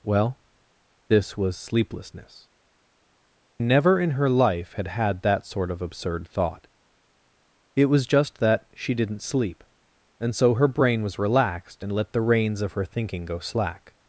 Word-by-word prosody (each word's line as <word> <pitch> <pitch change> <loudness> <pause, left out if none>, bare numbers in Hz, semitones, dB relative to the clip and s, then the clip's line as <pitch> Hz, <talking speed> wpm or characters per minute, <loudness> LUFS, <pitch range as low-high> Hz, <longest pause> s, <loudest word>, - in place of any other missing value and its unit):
Well, 105 +4 +1 0.7
this 105 -2 +3
was 95 -2 -1
sleeplessness. 115 -1 -5 1.1
Never 145 +11 +5
in 175 -2 +1
her 140 0 +1
life 110 -9 +2
had 100 -3 -5
had 100 -1 -2
that 100 -2 +2
sort 95 -2 -4
of 90 - -6
absurd 85 -1 -6
thought. - - -3 1.1
It 140 +1 +6
was 140 -3 +3
just 140 +1 +2
that 110 0 +2
she 125 +3 -3
didn't 105 -3 -3
sleep, 115 - -3 0.6
and 115 0 -3
so 120 -2 +5
her 145 +5 +5
brain 125 -5 +2
was 100 -2 -6
relaxed 100 -4 0
and 100 - -6
let 105 +3 -3
the 120 - +1
reins 110 -2 +2
of 100 -2 -3
her 100 -2 -3
thinking 95 -4 -6
go 85 0 -6
slack. 90 - -5
110 Hz, 160 wpm, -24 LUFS, 95-125 Hz, 1.1 s, It